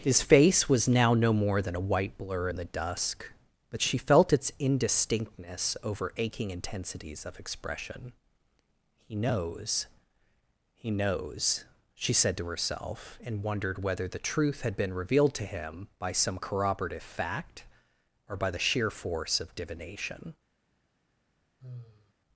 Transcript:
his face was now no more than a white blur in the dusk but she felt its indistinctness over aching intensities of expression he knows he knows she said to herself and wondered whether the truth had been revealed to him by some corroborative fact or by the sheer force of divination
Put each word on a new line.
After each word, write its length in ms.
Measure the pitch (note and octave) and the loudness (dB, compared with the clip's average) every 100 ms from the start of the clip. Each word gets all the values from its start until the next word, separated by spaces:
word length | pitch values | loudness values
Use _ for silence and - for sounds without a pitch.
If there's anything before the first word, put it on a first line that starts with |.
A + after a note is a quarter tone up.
his 220 | C#3+ B2 | 4 2
face 440 | - D3 E3 - - | 8 10 10 6 4
was 200 | B2+ C3 | 4 6
now 260 | B2 A#2 | 6 6
no 180 | A#2 A#2 | 6 6
more 300 | G#2+ G2+ G2+ | 4 4 0
than 140 | F#2+ | 0
a 140 | F2 G2 | -4 0
white 280 | F#2+ G2 - | 0 0 -6
blur 320 | F#2+ F#2 F2+ | -6 -2 -2
in 80 | |
the 100 | F2 | -4
dusk 680 | E2+ E2 E2+ F2 - - - - _ _ _ | -6 -4 -4 -4 -6 -6 -14 -18 _ _ _
but 140 | - | -4
she 160 | - C3+ | -2 -2
felt 340 | - D3 F#3 | 8 8 8
its 200 | C#3 - - | 4 2 -2
indistinctness 1160 | C3+ C3+ A#2 - - A2+ A2 - F2 F2+ - - | 2 2 2 0 2 0 -2 -10 -12 -6 -4 -4
over 300 | A2 G2+ F#2 - | -4 -4 -4 -2
aching 340 | A2+ - G#2+ | -4 -4 -6
intensities 760 | F2+ - G2 F#2 - E2 D2+ E2 | -4 -6 -6 -8 -10 -10 -10 -12
of 100 | - | -12
expression 760 | - - - D#2 - - B2 - _ _ _ _ _ _ _ _ | -12 -8 -8 -8 -10 -12 -12 -16 _ _ _ _ _ _ _ _
he 140 | _ G#2+ | _ -2
knows 720 | A#2 A2 E2+ - A2+ - - _ _ _ _ _ _ _ _ _ | 0 0 -2 -6 -4 -4 -6 _ _ _ _ _ _ _ _ _
he 120 | A#2 | -2
knows 760 | G2+ G2+ F2+ - B1 - - - _ _ - | 0 0 -2 -4 -4 -4 -4 -8 _ _ -6
she 160 | - | 0
said 240 | A#2+ G#2 F2+ | 2 2 0
to 100 | E2+ | -6
herself 720 | E2 - E2 D#2+ - - - | -4 -4 -6 -8 -10 -14 -14
and 180 | D#3+ G#2+ | -8 -4
wondered 400 | G#2+ G#2 F#2+ F#2+ | -2 -2 -2 -2
whether 240 | F#2+ F#2 F#2 | -2 -2 -4
the 120 | F#2+ | -4
truth 420 | - - D3 C#3 | -2 2 0 0
had 160 | A#2 G2+ | -4 -2
been 160 | G2 | -2
revealed 400 | F#2 F2+ C3+ C#3+ - | -2 2 4 4 2
to 100 | G2 | -6
him 420 | F2+ D#2 D#2+ G#2+ _ | -6 -8 -10 -14 _
by 140 | F2+ | -4
some 260 | F2+ - F#2+ | 0 -2 -2
corroborative 640 | - G2 G2 F#2+ F2 D#2+ | -4 0 0 0 -4 -6
fact 640 | - - E2+ G#2+ - - - - _ _ _ _ _ | -8 -6 -4 -4 -8 -18 -20 -20 _ _ _ _ _
or 80 | G2 | -2
by 140 | F#2+ | -2
the 80 | F2+ | 0
sheer 320 | - C3+ G#2+ | 0 0 -2
force 500 | - - E2 D#2 - | -2 -4 -4 -2 -4
of 160 | - - | -4 -8
divination 800 | E2 E2+ E2 G2+ - - E3+ - _ _ _ _ _ _ _ _ _ _ _ _ B2+ B2 A2+ G#2+ _ _ _ | -8 -8 -10 -8 -8 -8 -12 -16 _ _ _ _ _ _ _ _ _ _ _ _ -14 -14 -14 -20 _ _ _